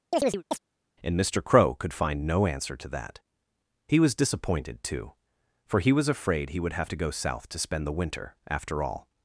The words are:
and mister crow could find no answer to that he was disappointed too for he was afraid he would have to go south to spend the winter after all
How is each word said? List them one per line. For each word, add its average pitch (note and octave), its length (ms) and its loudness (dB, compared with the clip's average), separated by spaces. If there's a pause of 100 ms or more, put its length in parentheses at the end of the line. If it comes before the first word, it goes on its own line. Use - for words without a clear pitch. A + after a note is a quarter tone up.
(1040)
and E2+ 140 0
mister F#2+ 240 2
crow F2 340 6
could - 180 -6
find D2+ 340 -2
no F#2 200 4
answer C#2 300 -4
to - 120 -14
that A#1+ 320 -10 (680)
he D3+ 120 4
was D#3 160 6
disappointed D2+ 680 -2
too A#1 300 -6 (520)
for G#2+ 160 2
he C3 120 4
was C#3+ 160 2
afraid D2+ 420 0
he E2+ 100 -2
would E2+ 120 -2
have F2+ 180 -4
to - 80 -4
go D#2 140 -2
south C2 380 -6
to - 100 -10
spend D#2 280 -4
the D2 120 -2
winter D#2+ 380 -6 (120)
after D2 340 -4
all B1+ 260 -6 (160)